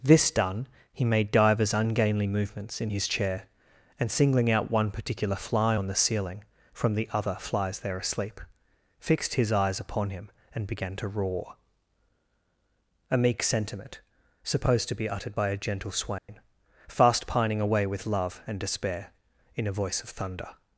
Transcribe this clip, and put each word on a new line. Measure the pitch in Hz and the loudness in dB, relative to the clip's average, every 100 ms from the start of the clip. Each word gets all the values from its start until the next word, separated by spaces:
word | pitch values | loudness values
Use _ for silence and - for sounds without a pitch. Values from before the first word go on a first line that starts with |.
This | 131 156 - | 8 6 6
done, | 110 92 101 135 - _ | 0 0 -2 -8 -14 _
he | - | -2
made | 120 110 104 | 2 2 4
divers | 117 107 107 107 | 6 6 6 2
ungainly | 107 113 110 107 104 101 | 2 0 2 2 2 0
movements | 104 101 - 117 - | 0 -2 -6 -10 -6
in | 110 | -4
his | 101 - | -4 -4
chair, | - 98 95 - _ _ _ _ _ | -2 -2 -4 -10 _ _ _ _ _
and | 117 | -4
singling | - 139 131 117 | 2 4 4 4
out | 110 - | 2 2
one | 110 107 | 0 0
particular | 104 - 110 101 | -2 -6 -4 -2
fly | 98 - 110 110 | -4 0 2 2
on | 110 98 | 2 0
the | |
ceiling | 95 - 110 92 98 - _ _ | 0 0 0 -4 -8 -16 _ _
from | - 117 | -2 0
the | 107 113 | 0 -2
other | 110 101 90 | -2 -2 -6
flies | - 107 95 95 | -2 -2 0 -4
there | 101 92 | -6 -4
asleep, | - - 101 - - - _ _ _ _ | -4 -4 -6 -8 -18 -18 _ _ _ _
fixed | - 160 - | 0 0 2
his | - 110 | 0 2
eyes | 104 98 95 | 2 2 -2
upon | - - 101 | -6 -4 -4
him, | 95 95 _ _ | -6 -12 _ _
and | - 101 | -8 -6
began | 95 92 95 | -4 -6 -6
to | 104 | -6
roar | 104 95 90 - - _ _ _ _ _ _ _ _ _ _ _ _ _ _ _ | -2 -2 -4 -8 -16 _ _ _ _ _ _ _ _ _ _ _ _ _ _ _
a | 131 | 2
meek | 123 117 | 2 2
sentiment | - 117 107 98 - - _ _ _ _ | 0 0 -2 -8 -12 -18 _ _ _ _
(supposed | - - - 120 - | -4 0 2 2 0
to | |
be | - 107 | -4 -4
uttered | 101 - | -4 -6
by | 110 101 | -2 -2
a | 101 | -2
gentle | - 98 101 | -4 -4 -4
swain | - - 95 - - _ _ _ _ - | -8 -6 -8 -8 -20 _ _ _ _ -12
fast | - 120 117 - | 6 6 6 0
pining | 123 113 107 | 0 2 2
away | 104 107 101 | 2 2 2
with | 98 113 | -2 -2
love | 101 90 - - | -2 -2 -6 -8
and | 98 | -6
despair) | 98 - 98 90 101 _ _ _ _ - | -6 -4 -4 -4 -10 _ _ _ _ -4
in | 104 | -2
a | |
voice | 98 95 - | -2 -2 -4
of | - | -8
thunder. | - 95 90 - - _ | -8 -8 -8 -12 -16 _